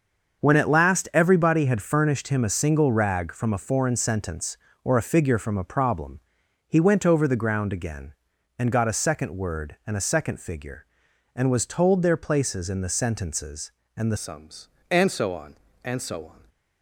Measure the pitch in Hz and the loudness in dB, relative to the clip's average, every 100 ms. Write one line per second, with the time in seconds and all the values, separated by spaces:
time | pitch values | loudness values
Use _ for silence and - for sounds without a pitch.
0 | _ _ _ _ 139 151 98 151 175 180 | _ _ _ _ 4 4 4 4 4 2
1 | - 156 170 185 165 160 139 117 - 147 | 0 2 4 4 4 2 2 0 0 2
2 | 151 139 - 139 107 - 151 156 147 110 | 2 0 -2 0 0 0 2 4 4 4
3 | 104 90 85 - 113 98 - 135 127 120 | 2 0 -4 -4 -2 -2 -2 0 0 0
4 | - 110 - 80 - - _ _ - 123 | 0 -2 -4 -8 -8 -10 _ _ 0 0
5 | - 170 139 113 - 104 90 - 131 90 | 4 2 2 0 0 -4 -2 -2 0 -2
6 | 69 69 _ _ _ _ _ 156 180 202 | -8 -14 _ _ _ _ _ 2 4 4
7 | 175 160 151 120 110 107 101 95 85 73 | 4 4 2 0 0 -2 -2 -4 -8 -10
8 | 69 - _ _ _ - 123 120 113 107 | -14 -20 _ _ _ -4 0 2 2 0
9 | - 151 127 92 95 78 76 - - 104 | -2 -2 -4 -4 -4 -4 -8 -12 -8 -4
10 | - 160 151 78 - 80 71 65 _ _ | -2 -2 -2 -8 -10 -10 -10 -16 _ _
11 | _ _ _ - 131 123 - - 180 190 | _ _ _ -2 0 0 -2 0 2 4
12 | 175 160 - 147 131 95 90 95 92 - | 2 0 0 -2 -2 -4 -6 -4 -4 -2
13 | 120 110 85 - 73 73 - _ _ - | -2 -4 -6 -6 -8 -12 -14 _ _ -6
14 | 113 104 - 76 78 - - _ _ 175 | -4 -4 -6 -14 -18 -20 -20 _ _ 2
15 | 190 - 104 87 76 - _ _ 123 127 | 2 0 -4 -4 -12 -20 _ _ -8 -6
16 | - 87 80 - _ _ _ _ | -6 -10 -10 -20 _ _ _ _